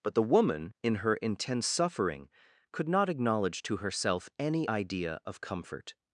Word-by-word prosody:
But 105 - -3
the 115 - +6
woman 80 -6 +4
in 115 -2 +2
her 110 +1 +2
intense 115 +2 -2
suffering 90 - 0 0.4
could 165 - -4
not 195 +2 +4
acknowledge 110 - 0
to - - -2
herself 90 0 -1
any 155 +1 0
idea 95 - -2
of - - -11
comfort. - - -9
110 Hz, 155 wpm, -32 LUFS, 90-145 Hz, 0.4 s, the